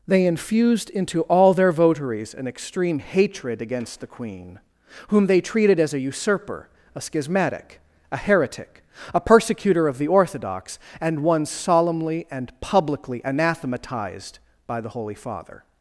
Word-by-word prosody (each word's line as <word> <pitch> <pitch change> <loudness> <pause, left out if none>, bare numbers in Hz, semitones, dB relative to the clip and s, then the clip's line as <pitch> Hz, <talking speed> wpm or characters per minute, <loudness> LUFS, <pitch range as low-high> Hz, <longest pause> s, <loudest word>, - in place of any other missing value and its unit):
They 190 -1 +4
infused 220 +5 +1
into 180 -5 -3
all 190 +3 +6
their 185 0 +4
votaries 145 -10 0
an 135 -2 -9
extreme 170 +5 -4
hatred 190 - -2
against 115 0 -7
the - - -13
queen, 95 -5 -14 0.5
whom 210 -1 +4
they 190 -2 +4
treated 200 -1 +3
as 155 -2 +1
a 140 - -2
usurper, 135 +9 -4 0.3
a - - -10
schismatic, 155 - -3 0.3
a - - -4
heretic, - - -1 0.3
a 175 - +3
persecutor 205 -7 +4
of 135 -3 -4
the 145 0 -2
orthodox, 140 - 0 0.2
and 160 -2 -2
one 160 -1 +1
solemnly 165 -1 0
and 130 -3 -9
publicly 145 - -1
anathematized 140 -2 -4 0.3
by 120 -1 -6
the 115 0 -10
holy 105 -2 -9
father. - - -13
160 Hz, 140 wpm, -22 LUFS, 130-185 Hz, 0.5 s, all